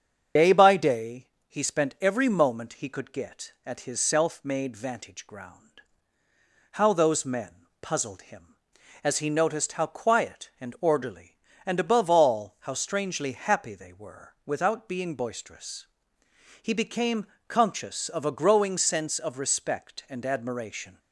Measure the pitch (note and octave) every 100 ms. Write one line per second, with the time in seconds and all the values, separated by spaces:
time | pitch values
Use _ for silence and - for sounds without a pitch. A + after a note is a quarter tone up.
0 | _ _ _ D3+ F3 F#3+ G3 F#3+ D3 A#2
1 | A2+ B2 _ _ _ D3 C3+ - C#3+ -
2 | F#3+ G#3 C4 F#3 C#3+ A#2 A#2 - C#3 -
3 | B2+ C#3 G2 - - _ - B2 - B2
4 | - D#3 E3 - C#3 C3+ C3+ G#2+ B2+ A#2
5 | - F#2+ - G#2 F#2 - _ - _ _
6 | _ _ _ _ _ _ _ - G#3+ F3
7 | D#3+ D#3 C3+ B2 G2 - _ _ - D#3
8 | A#2 F#2+ - G2 E2+ _ _ _ - -
9 | D3 C#3 D3+ D3+ D#3+ D3+ - - D#3+ -
10 | - A3+ D#3+ - - _ B2 - C3 D3
11 | B2+ F2+ F2+ _ _ _ - F3+ E3+ A#3+
12 | E3+ E3+ C#3+ A2 G#2 _ - C3 - G3+
13 | G3 - C#3 B2 - G#3 A#2+ G2 F2+ F2+
14 | G2+ - - _ - C#3+ F#3 A3+ - F#3
15 | F3+ C3 A#2+ G2 - E2 - - - _
16 | _ _ _ _ - - - A3 A3 A3+
17 | A#3+ A3+ - _ _ A3+ G#3+ - G#2 -
18 | - E3 D3 B2+ E3+ G#3+ G3 F#3 - E3
19 | D#3 - D#3 B2+ C#3 - - A2 - -
20 | - C3 B2+ C3+ A#2+ B2 G#2+ - F#2+ F#2
21 | _